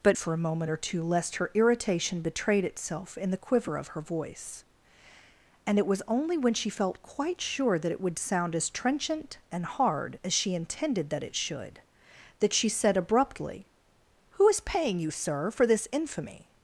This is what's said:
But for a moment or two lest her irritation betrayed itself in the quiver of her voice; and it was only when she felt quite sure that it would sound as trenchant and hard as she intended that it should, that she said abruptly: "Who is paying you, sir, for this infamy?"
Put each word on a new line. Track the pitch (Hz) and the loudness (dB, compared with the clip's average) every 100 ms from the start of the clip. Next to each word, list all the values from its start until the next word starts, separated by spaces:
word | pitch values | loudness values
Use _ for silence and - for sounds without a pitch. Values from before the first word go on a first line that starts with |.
But | 208 190 | 4 4
for | 170 | -2
a | 165 165 | -2 -2
moment | 160 160 | -2 -4
or | 160 | -4
two | - 175 | -4 -4
lest | 165 175 - - | 0 0 0 -6
her | 180 | -2
irritation | 214 233 240 - 175 - 175 | 4 4 4 0 0 0 -2
betrayed | 165 - - 202 | -4 -2 2 2
itself | 175 - - 160 185 - | 2 -6 -8 -8 -8 -6
in | 190 | -4
the | 185 | -4
quiver | - 240 - 147 | 2 0 2 -6
of | 139 | -6
her | 160 | -10
voice; | 151 165 147 - - - _ _ _ _ - - - _ _ _ - | -6 -4 -4 -10 -14 -16 _ _ _ _ -20 -20 -20 _ _ _ 2
and | 208 | 4
it | 190 | 4
was | 196 - | 0 2
only | 233 320 339 | 0 2 2
when | 247 | 2
she | 226 214 | 0 -4
felt | - 190 - | 0 -2 -2
quite | - - 302 359 | -12 -4 -4 -2
sure | - - 262 170 | -6 0 2 2
that | 165 | 0
it | - | -2
would | 185 165 | -4 -4
sound | - 185 175 | -2 -2 0
as | 165 - | -2 -4
trenchant | - 247 285 - 311 294 - _ | -2 -2 0 -2 -6 -6 -18 _
and | 175 170 | -8 -6
hard | - 247 143 120 - | 2 2 2 -6 -8
as | 185 | -2
she | - 202 | -2 0
intended | 175 165 - 311 208 147 | -2 -4 -4 -2 0 -2
that | 147 | -4
it | - - | -4 -6
should, | - 143 101 - _ _ - - - _ | -6 -8 -10 -16 _ _ -20 -20 -20 _
that | 208 | 0
she | - 214 | 2 0
said | - 214 185 | 2 4 4
abruptly: | 170 226 269 - 160 - - _ _ _ _ _ _ | 4 4 4 -2 -10 -10 -16 _ _ _ _ _ _
"Who | - 403 | 6 6
is | 392 | 6
paying | - 349 294 175 | 0 0 0 0
you, | 156 | -2
sir, | - - 143 175 | -4 -4 -2 -2
for | - 240 | 2 4
this | 220 - | 4 2
infamy?" | 285 320 - 120 - - _ | -4 -4 -6 -10 -14 -20 _